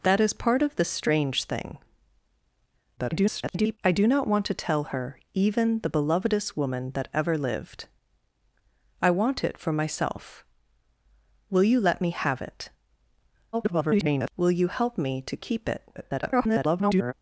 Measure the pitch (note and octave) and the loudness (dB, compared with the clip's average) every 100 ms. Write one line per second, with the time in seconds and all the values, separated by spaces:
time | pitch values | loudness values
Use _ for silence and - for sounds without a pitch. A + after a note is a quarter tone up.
0 | F#3 G3+ G#3+ - A#3 B3+ D4 - E3+ - | 2 4 2 2 0 2 0 0 -2 0
1 | - D3+ C#3 C3 - C3 - - _ _ | 0 2 2 -2 -4 -6 -6 -12 _ _
2 | _ _ _ _ _ _ _ _ _ _ | _ _ _ _ _ _ _ _ _ _
3 | B2 D#3+ G3 - - E3+ A3 - F#3 F3 | -4 0 0 0 -6 -2 -2 0 0 4
4 | A3 C#4 A#3 G#3 G3+ F#3+ - D3+ D3 C3 | 4 4 2 0 0 -4 0 -2 0 -4
5 | B2+ - _ F#3+ G3+ G#3 A3+ A3+ D#3+ D#3 | -6 -10 _ 0 2 2 0 0 0 0
6 | D3 E3+ G3+ G#3 - - C#3 B2+ B2+ C3+ | 2 2 2 0 -2 -4 -2 -2 -4 -6
7 | C3 D3+ E3 D#3 C3+ F2 - - - _ | -2 -2 0 0 0 -2 -6 -16 -20 _
8 | _ _ _ _ _ _ _ _ _ _ | _ _ _ _ _ _ _ _ _ _
9 | F3+ F3+ A#3 C4+ - - - D#3 D#3 - | 0 2 0 0 -4 -4 -4 -2 -4 -2
10 | D3 - - - _ _ _ _ _ _ | -4 -4 -14 -20 _ _ _ _ _ _
11 | _ _ _ _ _ F#3 G#3 B3 F#3+ - | _ _ _ _ _ 2 4 4 2 2
12 | F3 - D3 C3 - _ - _ _ _ | -2 -2 -2 -2 -6 _ -18 _ _ _
13 | _ _ _ _ _ A3+ - E3+ D3+ G#3 | _ _ _ _ _ -2 0 0 2 2
14 | D3+ C#3+ B2 - F3 F3 F3 - A#3+ - | 2 0 -2 0 2 2 0 0 -2 0
15 | C3+ C3 - - - A3+ - - - - | -2 -4 -6 -10 -4 -4 -4 -6 -8 -18
16 | - C3+ - B3+ A3 A3 D3+ F3 G3+ F#3+ | -8 -6 0 0 2 2 2 2 2 2
17 | B2 - | 0 -6